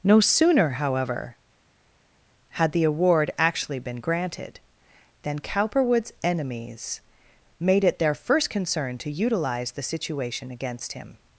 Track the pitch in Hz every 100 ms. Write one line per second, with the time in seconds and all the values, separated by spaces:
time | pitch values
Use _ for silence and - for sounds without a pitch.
0 | 190 220 - - 330 302 156 123 143 131
1 | 127 120 120 - _ _ _ _ _ _
2 | _ _ _ _ _ - 165 170 156 151
3 | 180 165 151 - 160 - - 135 123 120
4 | 123 170 180 - - - _ _ _ _
5 | _ _ 147 147 - 196 214 277 247 233
6 | 226 - 170 175 135 120 117 113 - -
7 | _ _ _ _ _ _ 175 196 190 -
8 | 156 147 - 311 - 208 180 165 131 123
9 | 151 147 233 214 139 123 123 - 135 165
10 | - 143 123 - 127 123 127 123 - 127
11 | 113 110 _